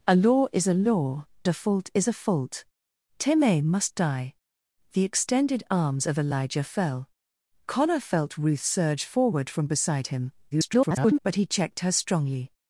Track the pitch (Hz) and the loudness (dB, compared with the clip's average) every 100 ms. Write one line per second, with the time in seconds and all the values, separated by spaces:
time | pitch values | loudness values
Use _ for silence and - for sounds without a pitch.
0 | - 185 214 262 269 185 185 180 214 208 | 6 6 6 4 2 0 2 2 2 2
1 | 135 143 147 - 180 165 214 196 - 202 | 0 -4 -10 -6 -4 -2 0 -2 0 -2
2 | 185 220 - 165 127 - - _ _ _ | -2 -2 -2 -2 -2 -10 -16 _ _ _
3 | _ _ 269 311 269 160 156 190 - - | _ _ 2 4 4 4 2 0 -2 -2
4 | 160 131 127 _ _ _ _ _ _ 196 | -2 -2 -8 _ _ _ _ _ _ -2
5 | 190 - - 254 277 262 - 185 151 135 | 0 -2 0 0 0 -2 -2 0 0 0
6 | 170 151 147 135 135 147 139 - 170 127 | -2 0 0 -2 -2 -4 -4 -2 -2 -4
7 | 135 _ _ _ _ _ - 240 311 330 | -10 _ _ _ _ _ -6 0 0 0
8 | - 170 147 - 151 147 - - 160 147 | 0 -2 -2 -2 -2 0 -2 0 0 -2
9 | - 254 254 156 131 - 147 151 - 143 | -2 0 2 0 -2 -4 -2 -2 -2 -2
10 | 127 131 127 - - 151 - 240 262 165 | -2 -4 -6 -10 -4 -2 2 2 2 2
11 | 220 294 196 190 202 - 165 - 180 - | 2 2 0 -2 -2 -2 -4 -2 -2 -2
12 | - 175 139 135 127 _ | -2 -2 -2 -4 -8 _